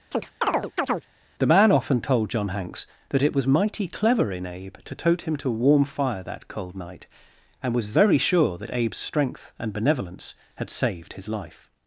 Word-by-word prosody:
The - - +3
man 200 +6 +7
often 130 -9 +3
told 120 -6 +1
John 105 -4 -1
Hanks, 95 -2 -6 0.2
that 135 - +1
it 145 +1 +2
was 135 -2 +1
mighty 195 +9 +2
"clever 220 - +2
in 90 0 -5
Abe 95 +2 -11
to - - -9
tote 170 0 +1
him 160 -2 -3
to 140 - -3
a 115 -1 -2
warm 140 +2 +6
fire 130 -8 -3
that - - -10
cold 90 +1 -8
night," 90 -1 -11 0.6
and 125 -2 -1
was 120 -3 0
very 175 - +5
sure 145 - +3
that - - -9
Abe's 120 -2 -1
strength 145 -4 -2
and 115 - -4
benevolence 105 - -2 0.2
had - - -6
saved 85 -2 -3
his 95 +1 -12
life. 110 -2 -8
125 Hz, 180 wpm, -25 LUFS, 100-150 Hz, 0.6 s, man